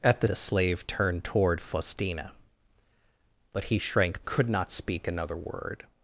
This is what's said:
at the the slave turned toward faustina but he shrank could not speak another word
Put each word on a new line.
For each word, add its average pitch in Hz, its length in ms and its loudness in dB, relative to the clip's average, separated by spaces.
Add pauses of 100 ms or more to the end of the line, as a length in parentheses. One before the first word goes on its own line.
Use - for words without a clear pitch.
at 123 180 4
the 117 60 2
the - 100 0
slave 92 500 4
turned 87 380 -2
toward 90 360 2
faustina - 720 -2 (1200)
but 98 140 -4
he 107 120 0
shrank - 480 0
could 127 240 0
not 95 220 -2
speak - 360 0
another 85 300 -4
word - 480 -10 (200)